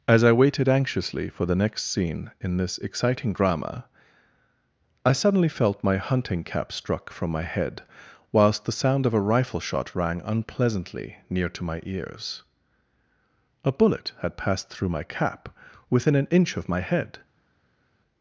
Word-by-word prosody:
As 115 Hz, 0 st, +8 dB
I 120 Hz, -, +9 dB
waited 135 Hz, +2 st, +5 dB
anxiously 135 Hz, 0 st, +1 dB
for -, -, -3 dB
the 90 Hz, 0 st, +1 dB
next 105 Hz, +3 st, 0 dB
scene 85 Hz, -7 st, -3 dB
in 90 Hz, -2 st, -2 dB
this 90 Hz, 0 st, -2 dB
exciting 120 Hz, -4 st, -1 dB
drama, 95 Hz, -3 st, -1 dB, 1.2 s
I 130 Hz, -, +7 dB
suddenly 190 Hz, +1 st, +4 dB
felt 105 Hz, -9 st, 0 dB
my 95 Hz, -1 st, +3 dB
hunting 115 Hz, -, -1 dB
cap -, -, -5 dB
struck -, -, -5 dB
from 90 Hz, -, -4 dB
my 80 Hz, -1 st, -2 dB
head, 85 Hz, -, -4 dB, 0.5 s
whilst 105 Hz, 0 st, +5 dB
the -, -, -1 dB
sound 135 Hz, +3 st, +1 dB
of 120 Hz, -, +2 dB
a 110 Hz, -, +4 dB
rifle 120 Hz, +5 st, +1 dB
shot -, -, -4 dB
rang 85 Hz, -1 st, -1 dB
unpleasantly 110 Hz, -1 st, -3 dB
near 90 Hz, -1 st, -1 dB
to 90 Hz, -, -9 dB
my 80 Hz, -1 st, -5 dB
ears: 95 Hz, -1 st, -7 dB, 1.2 s
a -, -, +2 dB
bullet -, -, +2 dB
had -, -, -5 dB
passed 95 Hz, 0 st, -2 dB
through 95 Hz, -, -3 dB
my 80 Hz, -4 st, -3 dB
cap -, -, -4 dB, 0.4 s
within 125 Hz, +4 st, +4 dB
an 140 Hz, 0 st, +3 dB
inch 175 Hz, 0 st, +4 dB
of -, -, -6 dB
my 90 Hz, 0 st, -1 dB
head! 90 Hz, -1 st, -2 dB
105 Hz, 160 wpm, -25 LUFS, 90-125 Hz, 1.2 s, I